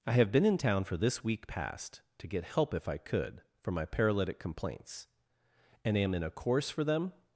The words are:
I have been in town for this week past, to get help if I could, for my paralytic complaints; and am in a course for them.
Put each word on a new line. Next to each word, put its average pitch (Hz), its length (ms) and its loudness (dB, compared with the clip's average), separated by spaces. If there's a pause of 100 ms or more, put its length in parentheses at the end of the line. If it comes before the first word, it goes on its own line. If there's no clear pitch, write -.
I 123 80 0
have 117 180 6
been 143 140 6
in 208 120 6
town 98 260 2
for 92 140 -4
this 107 260 0
week 113 220 -2
past, - 560 -8 (160)
to - 100 -12
get 85 160 -4
help - 300 -2
if 87 140 -4
I 76 100 -2
could, - 460 -4 (160)
for - 120 -6
my 82 140 -2
paralytic 101 540 0
complaints; - 680 -8 (760)
and 107 100 2
am 98 200 4
in 87 80 0
a 80 80 -4
course 131 400 -2
for 156 120 -4
them. 160 300 0 (220)